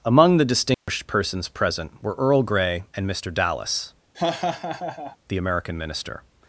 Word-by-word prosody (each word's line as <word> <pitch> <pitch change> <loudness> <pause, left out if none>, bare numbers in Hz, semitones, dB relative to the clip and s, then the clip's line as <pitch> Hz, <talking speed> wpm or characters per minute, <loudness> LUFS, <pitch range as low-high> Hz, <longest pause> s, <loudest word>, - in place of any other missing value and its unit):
Among 160 +9 +8
the 150 - +6
distinguished 125 +1 +1
persons 90 -1 -1
present - - -3
were - - -3
Earl 135 0 +4
Grey 95 -5 0
and 100 -1 -4
Mister 95 -1 -4
Dallas, 85 - -1 1.4
the 100 - -3
American 90 -2 -2
Minister. 80 -2 -7
95 Hz, 130 wpm, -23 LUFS, 90-130 Hz, 1.4 s, Among